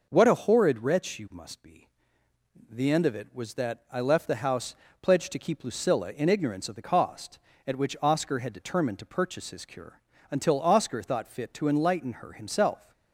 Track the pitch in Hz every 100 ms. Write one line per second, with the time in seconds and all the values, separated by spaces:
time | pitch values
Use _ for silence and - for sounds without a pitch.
0 | _ 147 233 170 - 233 185 113 123 180
1 | - - 104 87 78 - 80 78 _ _
2 | _ _ _ _ _ _ - 113 139 156
3 | 160 107 107 127 113 - 120 117 _ 127
4 | 127 160 - 123 139 127 - - _ _
5 | - 180 - 139 - 160 127 - - 143
6 | 90 143 156 208 143 95 - 107 - 180
7 | 123 - - - _ _ - 131 139 -
8 | 147 160 - 135 120 95 - 185 143 98
9 | - - 185 - - 90 - - 82 _
10 | _ _ _ 139 - 139 170 214 - 120
11 | - 123 - - 113 - 147 147 165 185
12 | 131 110 - - 104 - 202 - _ _
13 | _